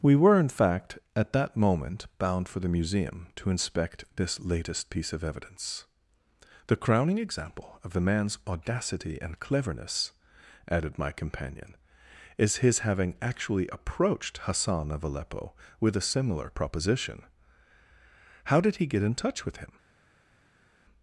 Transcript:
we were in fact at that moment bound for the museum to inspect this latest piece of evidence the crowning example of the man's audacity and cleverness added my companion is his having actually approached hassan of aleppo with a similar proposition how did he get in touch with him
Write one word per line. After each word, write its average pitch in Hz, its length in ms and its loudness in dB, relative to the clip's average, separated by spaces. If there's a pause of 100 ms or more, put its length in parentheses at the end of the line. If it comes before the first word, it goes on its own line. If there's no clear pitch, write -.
we 143 120 10
were 190 240 8
in 151 100 4
fact 92 480 2 (180)
at 110 180 2
that - 220 0
moment 90 520 2 (100)
bound 92 320 0
for - 100 -6
the 90 100 -2
museum 85 680 0
to - 160 -2
inspect - 520 -2 (120)
this - 240 -2
latest 85 500 -4
piece - 240 -4
of 80 100 -6
evidence - 600 -8 (800)
the - 160 0
crowning 143 380 4
example - 640 -10
of 90 100 -12
the 90 80 2
man's 104 460 2
audacity 92 760 -6
and 78 180 -10
cleverness 117 760 -4 (540)
added 80 300 -2
my 71 140 -2
companion - 640 -10 (640)
is 110 260 2
his 123 140 4
having 92 420 0
actually 110 460 -2
approached - 720 -4
hassan 85 500 -2
of 76 140 -4
aleppo - 500 -8 (260)
with 110 160 4
a 98 120 0
similar 95 420 0
proposition 80 720 -2 (1200)
how 139 140 6
did 202 180 2
he 156 140 0
get 101 120 2
in 104 100 2
touch - 320 -4
with - 120 -8
him - 140 -16 (1300)